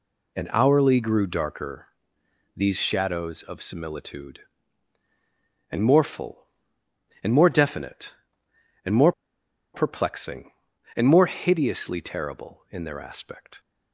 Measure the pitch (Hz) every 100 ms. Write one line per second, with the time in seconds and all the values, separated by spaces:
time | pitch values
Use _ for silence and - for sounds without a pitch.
0 | _ _ _ - 82 110 131 143 139 127
1 | 110 110 98 85 76 - 71 67 _ _
2 | _ _ _ _ _ - 101 95 - 98
3 | 95 87 85 82 - 87 - 85 82 76
4 | - 71 71 65 _ _ _ _ _ _
5 | _ _ _ _ _ _ _ 85 110 147
6 | 143 - 62 - _ _ _ _ _ _
7 | _ _ 110 127 175 147 143 - 67 -
8 | - _ _ _ _ _ _ _ 92 110
9 | 156 - _ _ _ _ _ - 156 -
10 | 90 - - 65 - _ _ _ _ -
11 | 123 170 180 - - 175 131 92 - 90
12 | - 87 73 67 - - _ 92 80 71
13 | - - - - _ - _ _ _